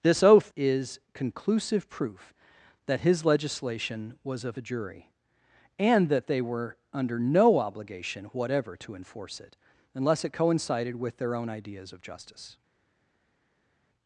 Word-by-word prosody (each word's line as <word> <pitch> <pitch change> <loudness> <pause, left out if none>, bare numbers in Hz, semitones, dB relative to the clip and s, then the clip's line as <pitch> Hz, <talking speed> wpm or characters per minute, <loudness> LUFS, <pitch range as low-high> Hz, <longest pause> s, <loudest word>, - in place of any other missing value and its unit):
This 170 +3 +4
oath, 205 +1 +10
is 130 -2 -1
conclusive 200 - -2
proof 110 -10 -8 0.5
that 135 -2 -1
his 170 -1 +3
legislation 125 -7 -2
was 130 -3 -7
of 125 +1 -7
a - - -7
jury, 115 -5 -9 0.7
and 205 -4 +5
that 145 - 0
they 145 -5 0
were 120 -1 -6 0.2
under 125 -4 -3
no 180 - +6
obligation 100 -2 -7
whatever 125 +2 -3
to 110 - -14
enforce 90 -1 -13
it, - - -23 0.4
unless 150 +5 0
it 155 - -5
coincided 135 -8 0
with 120 0 -7
their 120 -2 -3
own 115 -1 -5
ideas 100 -4 -12
of 90 - -20
justice. - - -16
125 Hz, 135 wpm, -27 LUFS, 115-155 Hz, 0.7 s, oath